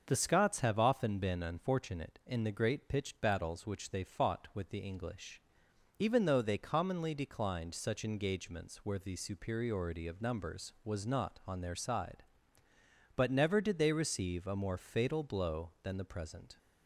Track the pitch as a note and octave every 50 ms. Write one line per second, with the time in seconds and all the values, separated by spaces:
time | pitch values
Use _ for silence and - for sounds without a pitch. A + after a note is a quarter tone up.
0 | _ - C3+ - - - E3 F3+ G#3 G3+ - - - A#2 G#2 A2 A2 C3+ F#3+ -
1 | - A2 G2+ F#2+ F#2+ F#2+ F2+ F2 E2+ E2 E2+ E2+ _ - C3 B2+ - - - E2
2 | - - _ - _ - B2+ A#2 A2 G#2+ G2+ G#2 A#2 A2+ C#3 - - _ - C#3+
3 | - - - _ - A2 G2+ F#2 E2+ E2 E2+ E2+ - G#2+ G2 - - - - F#2+
4 | F2+ - - - C#3 G#2 F2 - - - _ G#2 F#2+ - - G2+ G2 G2 F#2+ F#2
5 | F2 E2 F2 - - - - - _ _ _ _ _ _ _ _ _ _ _ _
6 | G3 A3 A#3 B3 G3+ D#3+ C#3 B2+ A2+ G#2+ G#2 G2 - - - D#3 F3 F#3+ F#3 E3+
7 | D#3+ D#3+ D#3 C#3+ C#3+ - - - A2 G2 F#2 E2+ E2 E2+ - - - - G#2+ -
8 | - A2 G#2+ G2+ G#2 F#2+ F#2+ F2+ - - F2 E2+ F2 F#2 - - - G#2 G2+ F#2+
9 | - G2 F#2 F2 - - G2+ - - - A2+ A2+ A#2+ A#2+ G#2+ F#2+ F2 E2+ E2 E2+
10 | E2 E2+ E2+ F#2+ A2+ A#2+ B2 G#2+ E2+ D#2+ E2+ F#2 - - _ - _ G#2+ G#2 G2+
11 | G2 A#2 C3+ C3 G2+ - - - - - F#2+ F#2 F2 F2 F2 - - - A#2+ G#2+
12 | F2 E2 - - - _ _ _ _ _ _ _ _ _ _ _ _ _ - _
13 | - _ _ - B2+ B2 C3 C3+ D3+ D#3+ G3 G#3+ G3 G#3+ G3 D#3+ D3+ D#3 D#3 D#3
14 | D#3+ - - - F#2+ F2+ F2 F2 F2 F#2+ G2+ G2 G2 F#2+ F#2 F2+ - - - A#2
15 | A#2 C3 D#3 D#3 D3+ C#3 G#2 G2 F2+ E2 D#2 D#2 E2+ E2 _ _ - F#2+ F#2+ F#2+
16 | F2+ - - F2+ D#2+ - - F2 - - - _ _ _ _ _ _